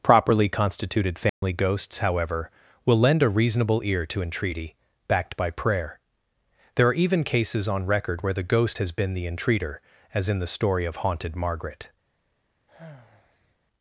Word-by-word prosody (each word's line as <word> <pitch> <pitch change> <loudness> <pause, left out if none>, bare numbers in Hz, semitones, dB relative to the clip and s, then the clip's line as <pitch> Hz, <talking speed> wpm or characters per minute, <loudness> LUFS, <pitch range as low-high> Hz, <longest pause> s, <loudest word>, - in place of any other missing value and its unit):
Properly 105 -3 +6
constituted 100 -2 0
family 95 -3 -1
ghosts, 95 +2 +3
however, 85 -2 -2 0.4
will 120 -2 +5
lend 135 +7 +5
a 145 - +5
reasonable 110 +1 +2
ear 95 -4 -1
to 95 +2 -4
entreaty, 85 -2 -5 0.3
backed - - -1
by - - -2
prayer. - - -3 0.8
There 120 - +5
are 125 - +4
even 180 -1 +1
cases 115 -5 +1
on 95 -3 -2
record 100 -3 -2
where 95 -1 -1
the 95 -2 -4
ghost 115 +5 +1
has 100 -6 -2
been 95 +2 -3
the 90 -1 -5
entreater, 90 +4 -2 0.3
as 100 -1 +1
in 100 -2 0
the 90 - -4
story 95 -1 +1
of 85 -1 -6
Haunted 85 -3 -4
Margaret. 85 -2 -7
95 Hz, 150 wpm, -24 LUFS, 90-110 Hz, 0.8 s, Properly